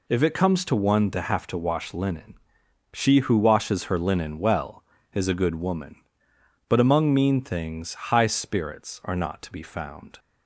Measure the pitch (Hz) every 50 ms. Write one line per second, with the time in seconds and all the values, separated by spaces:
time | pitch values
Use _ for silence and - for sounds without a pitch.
0 | _ _ 127 120 143 160 156 - 185 190 190 180 - - 127 104 101 101 104 107
1 | 107 98 - 90 - - 107 87 - - - 87 82 82 82 78 - - - 85
2 | 95 98 85 78 - - - - _ _ _ _ _ _ _ _ _ _ - -
3 | - 139 139 135 127 - 120 107 101 110 107 104 - - 104 92 - - 98 85
4 | 85 95 98 90 80 76 76 78 90 110 107 85 67 - - - _ _ _ _
5 | _ _ _ 104 95 92 90 90 95 87 80 80 85 92 87 82 71 - - _
6 | _ _ _ _ _ _ _ _ _ _ _ _ _ _ 117 117 120 127 143 151
7 | 156 151 139 135 139 139 139 131 127 - 90 85 80 80 80 80 80 - - -
8 | - - 120 117 117 107 - - - - - 95 78 73 76 - _ - - -
9 | - - 92 90 85 76 78 - - - - 80 76 - - - 78 71 73 80
10 | 82 - - - _ _ _ _ _